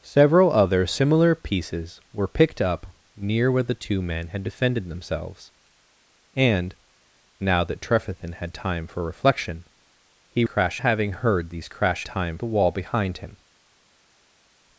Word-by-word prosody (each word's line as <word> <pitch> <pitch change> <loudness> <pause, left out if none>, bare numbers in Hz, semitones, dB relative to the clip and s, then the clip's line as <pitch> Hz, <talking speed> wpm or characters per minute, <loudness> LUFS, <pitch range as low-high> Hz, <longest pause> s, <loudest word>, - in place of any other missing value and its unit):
Several 165 +5 +6
other 95 -7 +4
similar 155 - +4
pieces 85 - -6
were 100 -3 -2
picked 160 - +3
up 90 0 -1 0.3
near 110 +5 +1
where 130 0 +2
the 125 0 -3
two 100 -3 -3
men 85 -1 -5
had 100 +3 -6
defended 120 -2 -2
themselves, 85 +2 -9 0.8
and, 100 -9 +2 0.7
now 90 -3 +2
that - - -7
Trefethen 85 +1 -2
had 85 0 -9
time 85 -3 -5
for 90 - -7
reflection, 85 -3 0 0.6
he 120 - 0
crash 95 -5 0
having 110 -5 +1
heard 90 -6 0
these 85 -2 -10
crash - - -1
time 85 -4 -5
the 120 - -6
wall 105 -6 +2
behind 95 -1 -3
him. - - -15
95 Hz, 140 wpm, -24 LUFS, 85-120 Hz, 0.8 s, Several